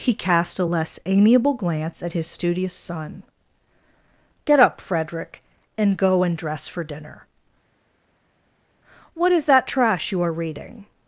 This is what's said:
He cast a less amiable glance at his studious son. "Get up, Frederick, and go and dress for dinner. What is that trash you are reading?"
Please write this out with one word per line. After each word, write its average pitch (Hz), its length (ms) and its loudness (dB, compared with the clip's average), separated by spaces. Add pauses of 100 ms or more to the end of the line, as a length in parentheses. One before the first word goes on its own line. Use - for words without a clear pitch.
He 240 140 0
cast 175 420 0
a 180 80 0
less 165 420 -2
amiable 226 500 4
glance 160 460 -4
at 170 120 -6
his 165 120 -2
studious 175 480 -2
son. 160 500 -10 (1200)
"Get 294 120 4
up, 220 220 4
Frederick, 165 640 -6 (340)
and 202 200 2
go 185 260 2
and 175 140 0
dress 156 320 -6
for 170 160 -8
dinner. 147 420 -14 (1900)
What 349 180 2
is 330 140 2
that 262 200 6
trash 226 460 0
you 180 100 0
are 170 120 0
reading?" 165 520 -8 (220)